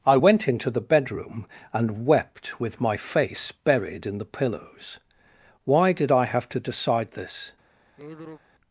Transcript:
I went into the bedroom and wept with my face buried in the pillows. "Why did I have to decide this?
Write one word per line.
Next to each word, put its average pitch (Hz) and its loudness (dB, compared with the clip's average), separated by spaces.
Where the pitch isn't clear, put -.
I 139 8
went 190 6
into 123 0
the 113 -2
bedroom 113 -2
and 113 -2
wept - 0
with 113 -6
my 110 0
face - -4
buried 95 -2
in 101 -6
the 107 -10
pillows. - -8
"Why 170 4
did 147 0
I 127 4
have 120 -2
to 123 -4
decide 117 -2
this? - -14